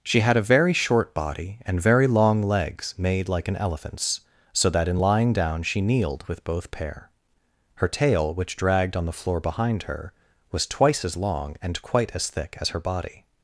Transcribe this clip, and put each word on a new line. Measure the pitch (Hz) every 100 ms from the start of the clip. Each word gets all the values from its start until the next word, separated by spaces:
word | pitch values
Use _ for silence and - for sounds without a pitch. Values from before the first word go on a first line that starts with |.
She | - 120
had | 110
a | 117
very | 104 127 175
short | 170 - 117 -
body, | - 76 69 87 107
and | - 90
very | 107 120 131
long | 110 110 107
legs | 101 101 78 - - -
made | 92 95 92
like | 90 92
an |
elephant's, | 98 101 78 - - - - _ _ _
so | - 92
that | 85 85
in | 90
lying | 92 107 120
down | 101 80 80
she | 85 104
kneeled | 98 131 85 69 -
with | 85
both | - 85 -
pair. | - 78 76 - _ _ _ _ _ _ -
Her | -
tail, | - 147 92 78
which | 85 90 -
dragged | 92 95 92 90
on | 85
the |
floor | - - 85
behind | 80 80 117 107
her, | - 71 - _ _ _ _
was | 92 -
twice | - 139 -
as | 90 85
long | 98 76 73 -
and | 90 85
quite | - 123 113
as | 82 -
thick | - - -
as | -
her | 85
body. | 90 92 - - _ _